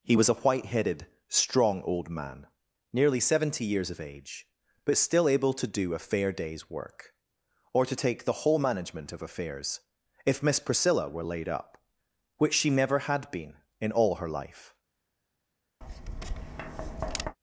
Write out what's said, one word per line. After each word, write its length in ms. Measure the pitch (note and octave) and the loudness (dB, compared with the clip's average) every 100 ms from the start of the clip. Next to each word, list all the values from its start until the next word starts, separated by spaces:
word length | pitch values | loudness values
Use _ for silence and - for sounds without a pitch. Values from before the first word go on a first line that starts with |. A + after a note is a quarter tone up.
He 120 | - | 4
was 160 | A#2 G#2+ | 6 6
a 60 | |
white 320 | F#2+ C3+ C3 G#2+ | 6 4 2 0
headed, 400 | A#2 F#2 D#2+ - _ _ | 0 0 -2 -10 _ _
strong 540 | - - C3 A2 F#2 | -2 2 4 4 2
old 260 | - F2 D#2+ | -2 -4 -4
man, 380 | E2 C#2 C2+ C#2+ _ _ _ _ | -6 -8 -12 -20 _ _ _ _
nearly 260 | B2 D3 B2+ | 2 2 2
seventy 460 | - D#3 D3+ - | 2 2 0 -2
years 260 | A2 G2+ F2 | -2 0 -2
of 100 | F2 | -6
age, 460 | D2+ C#2+ C#2+ - - _ _ _ | -10 -12 -16 -16 -18 _ _ _
but 120 | - C#3 | -2 0
still 300 | - E3+ D#3+ | 4 4 4
able 260 | C3+ C3+ | 4 2
to 140 | C3 A#2 | 0 -2
do 260 | G2+ F#2 | -2 -2
a 60 | E2 | -2
fair 320 | - G2+ G2 | 0 0 0
day's 400 | F2+ D#2+ D#2+ - | -2 -6 -8 -10
work, 420 | D#2 - - - _ _ _ _ _ _ | -10 -10 -16 -20 _ _ _ _ _ _
or 120 | B2+ | 0
to 100 | B2+ | 2
take 300 | B2+ C3 A2 | 0 0 0
the 200 | - - | -2 0
whole 160 | D3+ D#3 | 2 2
management 520 | C3+ G2+ F2 D#2+ D2 | 2 -2 -6 -10 -10
of 100 | E2 | -10
affairs, 580 | E2 - E2 C#2 C#2+ - _ _ _ _ | -10 -6 -6 -6 -8 -10 _ _ _ _
if 180 | - C3+ | 0 2
Miss 180 | D3 C#3 | 0 0
Priscilla 500 | - A#2+ F3+ C#3+ D2 | 0 2 2 2 0
were 140 | D#2+ | -6
laid 260 | E2 E2 E2 | -4 -4 -4
up, 320 | D2+ - - _ _ _ _ _ _ | -4 -6 -20 _ _ _ _ _ _
which 180 | D3 | 0
she 160 | - D3+ | 2 2
never 300 | C3+ C3 C#3 | 4 4 2
had 300 | D3 C#3+ B2+ | 2 -2 -2
been 240 | F2 D2 - _ _ | -8 -10 -18 _ _
in 120 | G#2+ | 0
all 240 | G2 G#2+ F2 | 4 4 2
her 120 | E2+ | -2
life. 480 | D2+ C2+ - - _ _ _ _ _ _ _ _ _ _ _ - - - - - - - - D#2+ - - - - - - - | -4 -6 -16 -20 _ _ _ _ _ _ _ _ _ _ _ -16 -12 -10 -10 -6 -8 -8 -12 -12 -8 -8 -6 -4 -4 -6 -8